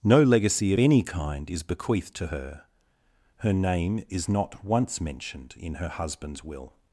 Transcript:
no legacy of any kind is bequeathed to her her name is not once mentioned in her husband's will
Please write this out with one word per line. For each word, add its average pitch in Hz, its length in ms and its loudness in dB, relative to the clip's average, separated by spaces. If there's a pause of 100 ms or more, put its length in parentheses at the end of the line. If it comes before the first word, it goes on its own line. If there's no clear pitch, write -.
no 123 200 8
legacy 104 500 4
of 98 100 4
any 131 240 6
kind 73 480 -6
is 85 120 -6
bequeathed - 540 -4
to 87 100 -6
her 71 380 -10 (720)
her 107 140 0
name 95 560 0
is 87 200 -6
not 101 360 -2
once 113 360 -2
mentioned 67 560 -10
in 82 200 -8
her 82 120 -6
husband's 73 540 -10
will 69 320 -14 (180)